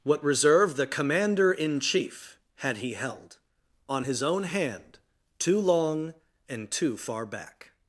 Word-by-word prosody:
What 150 Hz, +2 st, +1 dB
reserve 145 Hz, +4 st, +5 dB
the 140 Hz, -2 st, 0 dB
Commander 190 Hz, +6 st, +2 dB
in 155 Hz, -5 st, -1 dB
Chief 135 Hz, +1 st, -2 dB, 0.2 s
had -, -, -3 dB
he -, -, -6 dB
held -, -, -9 dB, 0.5 s
"on 135 Hz, -1 st, -3 dB
his 135 Hz, -1 st, -3 dB
own 175 Hz, +7 st, 0 dB
hand" 175 Hz, -8 st, -5 dB, 0.4 s
too 180 Hz, +5 st, +3 dB
long 165 Hz, -4 st, +1 dB, 0.3 s
and 110 Hz, -6 st, -10 dB
too -, -, 0 dB
far 115 Hz, +1 st, -7 dB
back. 105 Hz, -, -14 dB
150 Hz, 145 wpm, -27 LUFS, 135-180 Hz, 0.5 s, reserve